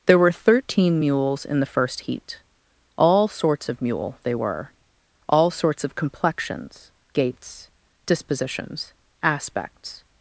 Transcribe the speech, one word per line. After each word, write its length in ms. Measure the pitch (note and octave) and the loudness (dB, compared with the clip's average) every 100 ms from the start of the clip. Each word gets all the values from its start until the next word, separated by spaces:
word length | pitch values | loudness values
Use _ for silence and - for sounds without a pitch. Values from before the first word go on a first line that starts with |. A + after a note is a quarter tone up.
| - | 6
There 100 | F3+ | 6
were 140 | F3 | 6
thirteen 680 | F3 - A#3+ - - F3+ E3 | 4 2 2 0 0 2 2
mules 460 | D3 C#3 C3+ C#3 | 2 2 0 -2
in 140 | - D3 | -2 -2
the 60 | |
first 360 | C#3 - B2+ - | 0 0 -2 -4
heat; 400 | - B2 - - _ _ _ _ _ - | -8 -8 -10 -20 _ _ _ _ _ 2
all 300 | E3 G3 G#3+ | 4 4 2
sorts 420 | - D#3+ D3 - | -2 -2 -2 -4
of 120 | B2 | -6
mule, 360 | A#2+ F2+ G2+ C3 | -4 -4 -6 -6
they 120 | B2 | -6
were; 400 | A#2+ A2 D#2 C3 _ _ _ _ _ - | -2 -4 -4 -10 _ _ _ _ _ 0
all 220 | D3+ E3+ | 2 2
sorts 320 | - E3 D3 | 0 -2 -2
of 120 | C#3+ | -8
complexions, 960 | - D3 - E3+ - - - - - - _ _ | -4 -6 -2 -4 -2 -8 -10 -12 -18 -20 _ _
gaits, 580 | - B2+ B2+ - - - _ _ _ | -2 -2 -4 -20 -20 -20 _ _ _
dispositions, 880 | - E3+ - C3+ C3 - - D#3 - _ _ _ | -4 -4 -2 -4 -4 -8 -10 -12 -14 _ _ _
aspects. 840 | D#3+ C#3+ - G2+ - _ - - _ _ | -2 -2 -6 -8 -8 _ -20 -20 _ _